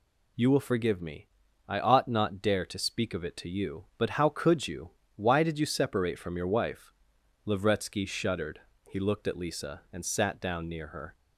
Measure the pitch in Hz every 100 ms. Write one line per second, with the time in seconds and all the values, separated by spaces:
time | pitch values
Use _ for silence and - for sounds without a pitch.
0 | _ _ _ - 123 139 - 123 113 92
1 | 82 73 - _ _ _ - 101 107 131
2 | - 113 107 95 107 95 82 - - -
3 | 113 92 87 - 87 95 90 71 - _
4 | 113 - 151 - 165 165 - 69 82 _
5 | _ - 104 139 165 151 151 - 135 101
6 | 90 69 - 87 90 113 82 67 - _
7 | _ _ _ _ - 101 104 104 - 104
8 | 95 - 101 90 78 - - _ - 98
9 | 98 104 98 - 87 - 71 76 _ 90
10 | - - 101 - 92 87 82 82 76 85
11 | 82 _ _